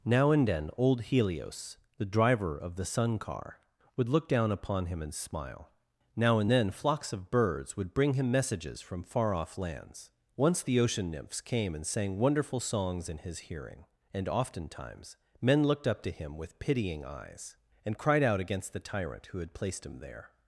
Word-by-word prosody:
Now 130 +6 +6
and 145 -5 +6
then 80 -6 -1
old 130 0 +4
Helios, 105 - -1 0.2
the 105 - -2
driver 110 - +3
of 85 +3 -9
the 95 0 -5
sun 115 +4 0
car, - - -10 0.4
would 125 -2 0
look 160 +3 +3
down 115 -7 +3
upon 95 -1 -2
him 90 -1 -6
and 75 -1 -8
smile; - - -8 0.5
now 115 0 +5
and 105 +2 +2
then 120 -6 +5
flocks 145 +4 -1
of 95 -4 -8
birds 110 - +2
would 95 -3 -6
bring 140 +1 +4
him 130 -2 +1
messages 130 +1 0
from 90 -1 -9
far 110 0 0
off 80 +3 -5
lands; 80 -8 -9 0.2
once 165 +7 +4
the 125 -3 +3
ocean 110 -7 +2
nymphs 75 -4 -7
came 105 -9 -2
and 75 +1 -9
sang 100 0 -2
wonderful 140 -1 +2
songs 90 -7 -2
in 80 -3 -8
his 85 -4 -9
hearing; - - -12 0.3
and 95 -1 -4
oftentimes 125 - -5 0.2
men 140 +5 +6
looked 145 0 +2
up 115 -4 +1
to 95 - -3
him 75 -3 -11
with 80 0 -12
pitying 95 - -1
eyes, 70 0 -12 0.3
and 105 0 -4
cried 150 -1 +5
out 105 -7 +4
against 95 +1 -4
the - - -6
tyrant - - -7
who 95 - -9
had 85 0 -8
placed 100 -3 -5
him 65 - -12
there. - - -14
105 Hz, 190 wpm, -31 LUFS, 90-130 Hz, 0.5 s, Now